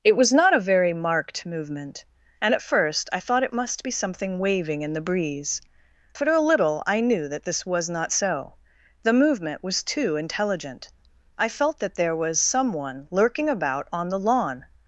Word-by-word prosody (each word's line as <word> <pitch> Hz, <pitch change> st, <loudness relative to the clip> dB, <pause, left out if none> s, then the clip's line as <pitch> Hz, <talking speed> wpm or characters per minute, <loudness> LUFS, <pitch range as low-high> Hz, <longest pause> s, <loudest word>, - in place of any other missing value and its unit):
It 435 Hz, -1 st, +7 dB
was 255 Hz, 0 st, +5 dB
not 345 Hz, +6 st, +8 dB
a -, -, +4 dB
very 185 Hz, -2 st, +3 dB
marked 165 Hz, 0 st, -2 dB
movement, 150 Hz, -4 st, -9 dB, 0.4 s
and -, -, +4 dB
at -, -, -6 dB
first 155 Hz, 0 st, +1 dB
I 180 Hz, -, 0 dB
thought 245 Hz, +7 st, +1 dB
it 260 Hz, -, -2 dB
must 245 Hz, +2 st, -3 dB
be 255 Hz, -, -5 dB
something 190 Hz, -4 st, -4 dB
waving 180 Hz, -6 st, -1 dB
in 150 Hz, +1 st, -5 dB
the 155 Hz, -, -4 dB
breeze. 155 Hz, -5 st, -2 dB, 0.5 s
For 285 Hz, -, -4 dB
a 320 Hz, 0 st, +5 dB
little 305 Hz, -, +3 dB
I 205 Hz, +3 st, +2 dB
knew 230 Hz, -11 st, +1 dB
that 145 Hz, +1 st, -8 dB
this 175 Hz, -2 st, -3 dB
was 175 Hz, -2 st, -1 dB
not 165 Hz, -1 st, -2 dB
so; 175 Hz, -9 st, -1 dB, 0.5 s
the 225 Hz, -, +4 dB
movement 240 Hz, -, +2 dB
was 185 Hz, +1 st, -1 dB
too 245 Hz, -, -1 dB
intelligent; 160 Hz, -3 st, -4 dB, 0.5 s
I 225 Hz, -, +1 dB
felt 295 Hz, +5 st, -1 dB
that 200 Hz, -3 st, -5 dB
there 170 Hz, -2 st, 0 dB
was 160 Hz, -1 st, 0 dB
some 260 Hz, +4 st, +3 dB
one 140 Hz, -2 st, -8 dB
lurking 235 Hz, +11 st, +2 dB
about 145 Hz, -, -2 dB
on 175 Hz, 0 st, -4 dB
the 190 Hz, +2 st, -2 dB
lawn. 215 Hz, -, 0 dB
180 Hz, 190 wpm, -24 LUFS, 155-235 Hz, 0.5 s, not